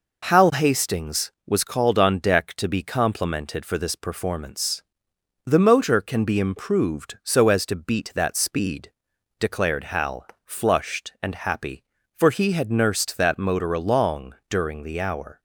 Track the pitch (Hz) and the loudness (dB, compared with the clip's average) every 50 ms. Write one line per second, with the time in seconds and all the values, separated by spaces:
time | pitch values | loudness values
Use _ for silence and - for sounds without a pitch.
0 | _ _ _ _ - - 170 185 190 175 143 135 151 147 131 - - - 101 85 | _ _ _ _ -2 4 6 6 6 6 4 2 2 2 2 0 -2 -2 -4 -6
1 | 80 76 73 - - - _ _ _ - 104 98 - - - 127 120 120 107 104 | -4 -4 -6 -6 -6 -6 _ _ _ -2 0 0 0 -2 -2 2 4 4 6 6
2 | 98 95 95 92 - 101 92 85 - - - - 104 90 92 92 87 - - 127 | 6 6 4 2 2 4 4 4 2 0 -8 -6 -4 -2 -2 -2 -4 -4 -2 0
3 | 117 110 104 - 92 87 80 76 76 - - 78 - - 92 80 85 82 - _ | 0 0 0 -2 -4 -4 -4 -6 -6 -6 -8 -10 -6 -4 -4 -4 -2 -4 -6 _
4 | - 90 82 - - 92 87 80 73 69 71 - - - - - _ _ _ _ | -8 -10 -8 -4 -4 -4 -4 -6 -8 -12 -8 -6 -6 -6 -6 -8 _ _ _ _
5 | _ _ _ _ _ _ _ _ _ 127 135 165 196 214 233 269 254 - 123 104 | _ _ _ _ _ _ _ _ _ 2 4 4 6 6 6 4 4 2 0 0
6 | - - 135 113 107 101 104 101 98 95 95 - - - 202 196 135 85 78 73 | 0 -2 -2 -2 0 0 2 0 0 0 -2 -6 -4 -2 0 0 0 0 -2 -6
7 | - - - _ _ - - 135 113 110 101 95 - - 101 82 78 - 117 107 | -10 -14 -20 _ _ 0 2 4 6 6 4 2 0 -4 -6 -6 -2 -4 -4 -4
8 | - - - 92 85 71 - - - - - - 101 92 76 71 - - _ _ | -4 -6 -4 -4 -4 -2 -2 -4 -4 -4 -2 -4 -4 -4 -6 -8 -12 -20 _ _
9 | _ _ _ _ _ _ _ _ 113 107 - - 98 85 76 71 71 - 90 87 | _ _ _ _ _ _ _ _ -4 -4 0 0 0 0 0 -2 -6 -6 -4 -4
10 | 76 69 65 62 - - _ _ _ _ - - - 110 92 76 - - - - | -4 -4 -6 -10 -14 -18 _ _ _ _ -8 -2 2 2 2 2 0 -4 -10 -10
11 | _ - _ _ - 98 87 - - 95 82 - - 71 65 - _ _ _ _ | _ -14 _ _ -8 -8 -8 -6 -6 -6 -6 -4 -6 -12 -12 -14 _ _ _ _
12 | _ _ _ - 165 156 - - 196 202 185 170 135 110 117 113 113 107 98 - | _ _ _ 2 2 2 4 2 -2 0 0 -2 -2 -2 0 2 2 2 0 -2
13 | - - - - 90 85 78 - 98 95 92 92 87 82 85 82 82 98 120 135 | -6 -6 -2 0 0 0 0 0 -2 -2 -2 -2 -2 -2 -2 -2 0 0 2 2
14 | 117 90 76 71 67 65 - _ _ _ - 95 82 78 76 76 73 78 80 85 | 2 0 -2 -4 -10 -16 -20 _ _ _ -4 -2 -2 -4 -8 -10 -10 -8 -6 -6
15 | 92 95 85 73 69 - - _ | -4 -4 -6 -8 -10 -14 -18 _